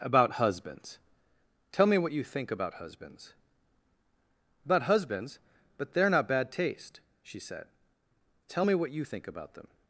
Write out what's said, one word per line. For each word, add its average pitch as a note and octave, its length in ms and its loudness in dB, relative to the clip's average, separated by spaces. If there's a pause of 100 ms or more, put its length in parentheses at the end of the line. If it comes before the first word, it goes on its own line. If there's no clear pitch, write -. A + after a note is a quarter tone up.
"About B2 300 4
husbands. F2 640 -2 (720)
Tell G3 140 4
me G#3 120 4
what E3+ 140 0
you D3 120 -4
think C3 280 -6
about F#2+ 240 -4
husbands." D#2 600 -14 (1300)
"About D#3 180 2
husbands? C3 560 0 (380)
But - 160 -6
they're F#3+ 160 4
not D3+ 180 4
bad C3 240 0
taste," - 480 -6 (240)
she - 160 -12
said. D#2+ 280 -12 (800)
"Tell F3+ 180 0
me G3+ 100 4
what E3 180 0
you D3+ 120 -4
think A#2 260 -6
about E2 280 -10
them." - 140 -16 (220)